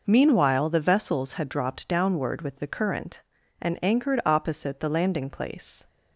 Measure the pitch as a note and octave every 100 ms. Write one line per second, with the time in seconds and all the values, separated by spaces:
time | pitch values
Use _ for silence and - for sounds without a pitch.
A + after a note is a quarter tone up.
0 | - A#3 D4 A3 C#3 C3 D#3 D#3+ D#3 G3+
1 | - C#3+ C3+ - C#3 D#3 B2+ - - F3
2 | F#3+ F3 B2+ - D#3 - D3 - G#3+ -
3 | - - _ _ _ _ E3+ E3 F#3 A#3
4 | C#4 C4+ - D#3 - D3 C#3+ C#3 D#3 D#3+
5 | F#3 D#3+ C3+ - - - - - - _
6 | _